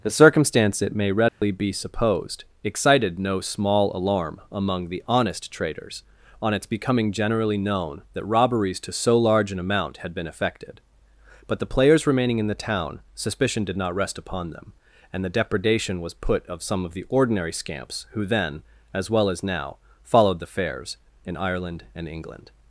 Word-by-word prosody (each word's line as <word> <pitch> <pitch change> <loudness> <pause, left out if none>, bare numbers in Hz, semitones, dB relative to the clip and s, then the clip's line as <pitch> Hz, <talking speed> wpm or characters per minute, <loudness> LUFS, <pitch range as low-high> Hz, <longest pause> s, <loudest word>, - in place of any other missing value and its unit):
The - - -1
circumstance, 135 -5 +7
it 100 - -2
may 100 -2 +1
readily 110 0 +2
be 100 +1 -2
supposed, 95 0 -2 0.2
excited 105 -3 +4
no 95 0 -1
small 100 +1 +1
alarm 95 -4 -2
among 95 -4 -3
the 90 - -7
honest 120 -5 +1
traders, - - -7 0.4
on 110 -1 +1
its 100 0 -4
becoming 115 0 0
generally 110 +1 0
known 95 -7 -3
that - - -6
robberies 110 -4 +2
to 90 - -10
so 115 +7 +3
large 110 -3 +4
an 95 - -5
amount 95 -2 -2
had 90 -2 -10
been 85 - -6
effected; 80 - -6 0.7
but - - -3
the - - -5
players 150 +4 +6
remaining 125 -4 +3
in 105 - -1
the 105 - -2
town, - - -4
suspicion 110 - -1
did 95 -1 -5
not 90 -2 -2
rest - - -2
upon 90 -3 -8
them, 75 - -17 0.4
and 95 +1 -4
the 95 +2 -3
depredation 110 -3 +1
was 85 +1 -9
put - - -2
of 90 -1 -10
some 95 -4 -2
of 85 -2 -8
the 95 - -9
ordinary 115 -11 +1
scamps - - -7
who 105 -2 -3
then, 90 -8 -1 0.3
as 95 +2 -4
well 110 -3 +4
as 90 -1 -5
now, 85 -8 -4 0.3
followed 100 -7 +5
the 85 - -10
fairs, - - -5 0.3
in 90 -2 -7
Ireland 90 -3 -4
and 85 -1 -9
England. 80 +1 -13
100 Hz, 175 wpm, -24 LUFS, 90-110 Hz, 0.7 s, circumstance